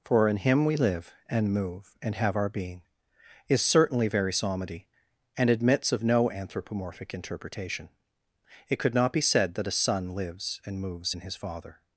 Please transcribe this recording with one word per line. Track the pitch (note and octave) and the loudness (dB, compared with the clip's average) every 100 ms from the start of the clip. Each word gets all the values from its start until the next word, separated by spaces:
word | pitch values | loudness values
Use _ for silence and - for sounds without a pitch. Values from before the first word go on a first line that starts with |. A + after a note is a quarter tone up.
"For | - A#2 G#2+ | 4 4 4
in | G#2 | 2
Him | B2+ C3+ | 2 4
we | D3+ | 2
live, | D3+ A#2 F2 - - - | 2 2 0 -6 -20 -4
and | A#2 G#2 | 0 2
move, | G2+ F#2+ F2+ - _ | 0 -2 -6 -16 _
and | A2+ | -6
have | G2+ A2 | 0 0
our | G2+ G2+ | 0 -2
being," | G#2 F2+ F2+ _ _ _ _ - - _ | -4 -8 -10 _ _ _ _ -20 -20 _
is | C3+ | 0
certainly | - E3 - B2 A2 | 4 4 4 2 2
very | G#2 F#2+ | 2 0
psalmody | - G2 F#2+ F#2+ E2+ _ _ _ _ _ - | -2 -2 -4 -6 -10 _ _ _ _ _ 0
and | A#2+ | 2
admits | A2+ A#2 C3+ - | 4 4 2 0
of | A2 | 0
no | A2+ A#2+ A#2+ | 2 4 2
anthropomorphic | F#2+ F#2+ F#2+ - G#2 F2+ - - | -2 -8 -8 -6 -6 -6 -10 -10
interpretation. | F#2 - E2+ F2 - F2+ - D#2 _ _ _ _ _ _ - _ | -10 -8 -10 -8 -8 -8 -8 -12 _ _ _ _ _ _ -20 _
It | - | 0
could | B2+ | 2
not | B2 B2 | 2 2
be | D#3 | 2
said | - A#2+ F#2 | 2 2 2
that | F2+ G2 | -2 -4
a | |
son | - - G2 F#2 | -2 0 0 -2
lives | F#2 F2+ F2+ - - | -4 -6 -6 -12 -10
and | - G2 | -8 -6
moves | F#2+ F2 F2 | -6 -6 -6
in | F2+ | -8
his | F2+ - | -10 -10
father. | G2 E2+ - - _ | -8 -8 -12 -20 _